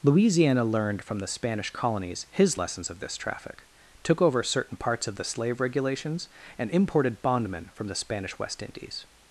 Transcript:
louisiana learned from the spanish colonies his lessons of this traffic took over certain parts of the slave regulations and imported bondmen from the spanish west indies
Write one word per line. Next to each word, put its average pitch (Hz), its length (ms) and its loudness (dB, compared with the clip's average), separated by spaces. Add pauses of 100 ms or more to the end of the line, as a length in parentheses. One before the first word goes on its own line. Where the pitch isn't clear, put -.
louisiana 151 600 6
learned 107 400 0
from 107 160 -6
the 98 80 -6
spanish 110 420 -4
colonies 98 640 -4
his 190 260 2
lessons 87 340 -6
of - 120 -12
this - 160 -10
traffic - 480 -10 (380)
took 165 180 4
over 127 220 4
certain - 340 -4
parts - 300 -2
of 104 100 -8
the - 80 -6
slave 120 340 -4
regulations 135 720 -4 (280)
and 123 140 -4
imported 151 540 2
bondmen 107 500 -2
from 107 140 -8
the 95 80 -6
spanish 101 420 -6
west - 240 -6
indies - 460 -12 (240)